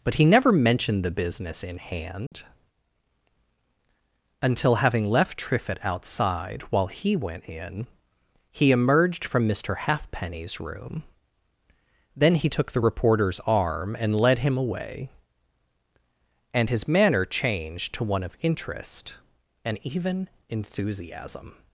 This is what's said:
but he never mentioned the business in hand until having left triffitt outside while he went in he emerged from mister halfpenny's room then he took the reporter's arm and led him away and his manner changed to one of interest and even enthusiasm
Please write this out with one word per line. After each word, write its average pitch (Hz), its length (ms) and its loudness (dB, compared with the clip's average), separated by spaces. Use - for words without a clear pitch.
but 117 120 0
he 156 100 6
never 240 260 6
mentioned 117 520 4
the 87 80 0
business 87 520 -4
in 90 140 -10
hand 87 680 -10
until 127 340 4
having 107 340 2
left 135 300 2
triffitt - 440 -4
outside 95 880 -2
while 98 180 2
he 202 280 -2
went 90 300 -6
in 87 420 -10
he 139 180 6
emerged 143 520 4
from 117 240 2
mister 104 280 -2
halfpenny's 87 840 -6
room - 440 -10
then 156 180 6
he 156 140 2
took - 240 -2
the 127 80 2
reporter's 110 680 2
arm 95 540 0
and 107 180 0
led 120 220 4
him 131 160 0
away 127 540 -6
and 117 160 2
his 110 200 0
manner 156 380 4
changed 85 680 -4
to - 80 -4
one 101 200 0
of 90 200 -10
interest - 720 -4
and 110 160 -4
even 185 480 -4
enthusiasm 101 1080 -8